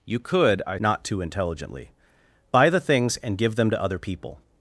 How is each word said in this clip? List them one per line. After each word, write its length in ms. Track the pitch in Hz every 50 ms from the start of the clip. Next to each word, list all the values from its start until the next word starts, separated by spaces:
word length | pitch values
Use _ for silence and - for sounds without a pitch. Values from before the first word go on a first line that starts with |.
| _
"You 140 | - 107 123
could, 440 | - - 180 185 165 117 101 92 -
I 120 | - 95 98
not 240 | 107 107 104 - -
too 180 | - 110 95
intelligently, 680 | 87 82 - 101 92 85 82 71 73 - - 67 - - _ _ _ _ _ _ _ _ _ _ _ _
"buy 180 | - 123 135
the 120 | 170 170 180
things 380 | - - 143 123 120 120 -
and 200 | - - 123 98
give 180 | 95 113 113 110
them 140 | 117 113 110
to 120 | 110 -
other 180 | 95 95 95 87
people." 420 | - 101 90 - - - - - _ _ _ _